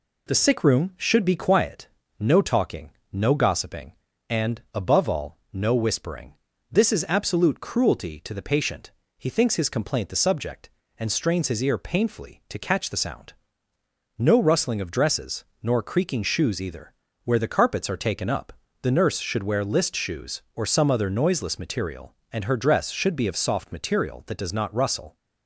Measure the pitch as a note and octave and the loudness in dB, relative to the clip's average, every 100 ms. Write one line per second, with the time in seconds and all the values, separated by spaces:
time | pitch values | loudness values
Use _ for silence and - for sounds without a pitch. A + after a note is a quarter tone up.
0 | _ _ - B2+ - C4+ D#3 B2+ F#3 - | _ _ -2 2 2 4 6 4 2 -4
1 | - A#3 F3+ F3+ - F#3 E2 - - _ | 2 2 4 0 4 2 2 -6 -20 _
2 | _ _ G#2+ F3 - A2+ F2 D#2 D2 _ | _ _ 4 4 4 2 0 -6 -14 _
3 | _ G2 G#2+ C#3+ A2 F2+ E2+ E2 C2+ _ | _ 0 2 4 2 2 -4 -10 -12 _
4 | _ _ _ A2+ A2 A#2 _ G#2+ F2+ D#3 | _ _ _ -2 -2 -4 _ -6 2 2
5 | D3+ D#2 C#2+ _ _ F#2+ G#2 B2 A2 - | 2 -2 -4 _ _ -2 0 2 2 -2
6 | - C2+ B1 _ _ _ _ D#3+ A3+ F#3 | -8 -12 -14 _ _ _ _ 2 4 0
7 | E3+ F#3 - E3+ E3+ B2+ - A#3 B3+ B2+ | 0 -2 0 2 2 2 -4 2 2 2
8 | F2 D2+ - G2 - D3 - C#2 - _ | -2 -10 -10 -10 -2 -2 -2 -8 -14 _
9 | _ _ C3 - A#3 - D3+ A#2 G#2 B2+ | _ _ -4 2 2 2 -2 -2 -2 -4
10 | F#2+ - F#3 D#3+ D#2+ C2+ - _ _ _ | -2 -2 0 0 -4 -12 -20 _ _ _
11 | A2+ - E3+ F3 D#3+ A2 C3+ A2+ - F3+ | -4 -2 0 0 0 0 0 -2 0 0
12 | A3 - C#2 - _ - - F#3+ - - | 0 -4 -16 -18 _ -12 -2 -2 -2 -4
13 | F2 B1+ - _ _ _ _ _ _ _ | -6 -8 -18 _ _ _ _ _ _ _
14 | _ - B2 A#3+ D#3+ D#3+ - G#2+ F2+ A#2 | _ 0 4 6 4 2 0 -4 -4 0
15 | D3+ - B1+ - _ _ A2 A#2+ - F3+ | 0 0 -6 -12 _ _ 0 0 0 -2
16 | F#3 B2+ G2 - C#3 F#2+ F#2+ D#2 - _ | 0 -2 -2 2 0 0 -6 -8 -18 _
17 | _ _ - A#2+ A2 - A#3 G2 - F#2 | _ _ 0 0 2 2 2 2 -4 -4
18 | A#2 G2 G2 C3+ - - _ _ B2+ C3+ | -2 -2 -2 -4 -6 -20 _ _ 0 2
19 | F3 - - A#2 G2 G#2 G2+ C3+ F#3 - | 2 0 -4 -4 -2 -2 0 0 0 -4
20 | - D#2 B1 - _ - G#2+ - D3 B2 | -6 -8 -10 -12 _ -6 0 2 4 4
21 | G2 G2+ D#3+ F#3 F2 - F2+ - F2 B1+ | 2 2 0 0 -4 -6 -6 -4 -4 -6
22 | C2 _ _ A2+ G2+ B2+ C3 B2+ - - | -16 _ _ -6 -2 0 4 2 0 -2
23 | G3 D3+ G#2+ - - G#2 - F2+ - G3+ | -2 0 -2 -2 -2 -2 -4 -10 -2 -2
24 | F2+ A#1 - A2+ F#2 G#2+ G#2 G#2+ C3 - | -2 -6 -10 -6 -4 -2 -2 0 -2 -2
25 | E2 _ _ _ | -8 _ _ _